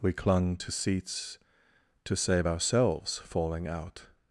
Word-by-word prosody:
We 95 - +2
clung 90 -1 +2
to 90 - -8
seats 95 -2 -2 0.7
to - - -1
save 90 -2 +3
ourselves 85 -1 +2
falling 80 +1 -3
out. 85 +3 -9
90 Hz, 125 wpm, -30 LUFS, 85-95 Hz, 0.7 s, save